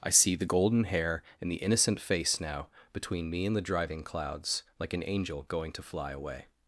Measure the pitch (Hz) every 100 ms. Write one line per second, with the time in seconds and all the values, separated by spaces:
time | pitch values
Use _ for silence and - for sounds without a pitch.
0 | - - 98 90 90 90 101 117 107 90
1 | 82 82 - - 90 85 98 113 - 98
2 | - 92 80 - 78 73 71 - - -
3 | - 90 82 87 95 107 92 87 85 80
4 | - 82 73 76 - - - _ 92 90
5 | 85 101 90 73 67 85 80 - - 85
6 | 71 69 71 65 - _